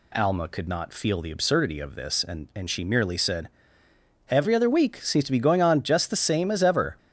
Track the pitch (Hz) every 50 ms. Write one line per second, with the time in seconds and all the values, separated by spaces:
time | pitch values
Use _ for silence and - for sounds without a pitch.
0 | _ _ - 113 107 98 98 87 82 80 - - 87 82 90 85 82 - - -
1 | - 107 98 85 80 80 78 - - - 139 165 156 95 76 73 71 71 65 -
2 | 64 73 - - - - 90 80 73 - _ 104 92 87 - - 87 90 113 123
3 | 110 90 87 90 - - 90 85 80 - _ _ _ _ _ _ _ _ _ _
4 | _ _ _ _ _ - 131 139 151 202 226 226 240 240 262 339 311 - - -
5 | - - - 151 139 - 135 123 117 147 175 180 175 170 160 143 - - 151 160
6 | - - 220 - - - 160 156 180 190 214 185 180 180 175 143 80 71 - _
7 | _ _